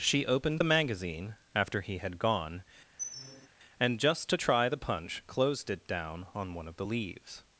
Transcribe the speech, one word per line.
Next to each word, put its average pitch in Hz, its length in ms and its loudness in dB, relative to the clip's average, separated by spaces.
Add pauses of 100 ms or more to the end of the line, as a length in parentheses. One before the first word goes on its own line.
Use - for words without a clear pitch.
She 139 240 2
opened 156 380 2
the 160 160 4
magazine 98 640 0 (180)
after 104 260 4
he 95 160 -4
had 90 220 -6
gone, 95 460 0 (1160)
and 120 200 2
just 156 300 2
to - 80 2
try 123 300 4
the 131 100 0
punch 87 500 -4
closed 131 420 0
it 95 160 -4
down 85 480 -4
on 92 220 -6
one 82 100 -8
of 82 120 -12
the 95 80 -4
leaves. 104 600 -6 (160)